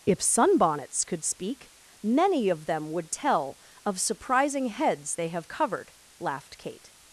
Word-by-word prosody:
"If - - +3
sunbonnets 175 - +4
could 175 -4 -7
speak, 205 - -4 0.3
many 275 - +3
of 160 -4 -2
them 155 -2 -3
would 165 -1 -6
tell 290 - 0 0.3
of 205 -3 -2
surprising 260 +6 +1
heads 185 - -1
they 165 -1 -4
have 170 -1 -8
covered," 395 +11 -3 0.3
laughed - - -7
Kate. - - -14
205 Hz, 145 wpm, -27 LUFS, -, 0.3 s, sunbonnets